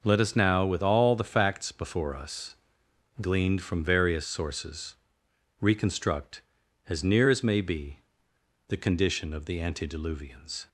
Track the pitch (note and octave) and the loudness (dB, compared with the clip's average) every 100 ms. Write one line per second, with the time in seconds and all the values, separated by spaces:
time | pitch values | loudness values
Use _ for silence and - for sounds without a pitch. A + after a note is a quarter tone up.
0 | G#2 G#2 G#2+ A#2 F#2+ F#2 F#2+ F2 G2 A2 | 4 4 4 4 4 4 2 2 4 4
1 | A#2+ A#2 G#2+ A2+ G2 - - - - F2+ | 4 2 0 2 2 0 -12 -8 -6 -4
2 | D2 C#2 C#2+ - - - _ _ _ _ | -4 -6 -10 -12 -12 -16 _ _ _ _
3 | _ - F#2 F#2+ F#2 F#2+ - F2 D#2+ F2+ | _ -6 -2 2 2 0 -2 -4 2 4
4 | F2+ D#2+ - - D#2 - D2 D2 - - | 4 0 -4 -6 -6 -8 -12 -12 -16 -18
5 | _ _ _ _ _ _ G2+ G#2+ G#2 - | _ _ _ _ _ _ 0 2 0 0
6 | - D2+ - - _ _ _ _ - E2+ | -2 -2 -6 -20 _ _ _ _ -8 -2
7 | F#2 G#2+ C3+ B2 A#2 G#2 F2+ E2 C#2+ - | 2 4 4 4 2 0 0 -4 -6 -14
8 | _ _ _ _ _ _ _ F#2+ - F2+ | _ _ _ _ _ _ _ -4 0 2
9 | F#2 - E2 D#2 D#2 F2 E2+ D#2 D#2 D#2+ | 0 0 -6 -8 -6 -6 -4 -4 -6 -6
10 | D#2+ D2 C#2+ - - - - | -6 -6 -10 -18 -14 -14 -12